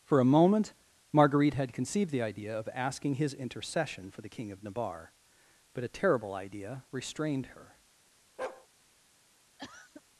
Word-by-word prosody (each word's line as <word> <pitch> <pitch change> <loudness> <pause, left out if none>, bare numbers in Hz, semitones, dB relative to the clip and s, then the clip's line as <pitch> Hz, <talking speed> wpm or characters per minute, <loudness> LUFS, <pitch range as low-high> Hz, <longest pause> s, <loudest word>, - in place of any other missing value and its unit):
For 145 - +4
a 125 - +6
moment, 180 +10 +7 0.4
Marguerite 145 -1 +7
had 130 -2 -3
conceived 165 - -1
the 130 -4 -1
idea 105 0 -5
of 110 - -6
asking 135 +2 -2
his 150 -1 -1
intercession 115 -6 -5
for 110 - -16
the 105 - -13
King 105 +1 -11
of 100 +2 -16
Navarre, 100 -2 -7 0.6
but - - -6
a - - -4
terrible 105 -6 +1
idea 100 +7 -10
restrained 135 0 -4
her. - - -22
130 Hz, 135 wpm, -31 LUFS, 105-145 Hz, 0.6 s, moment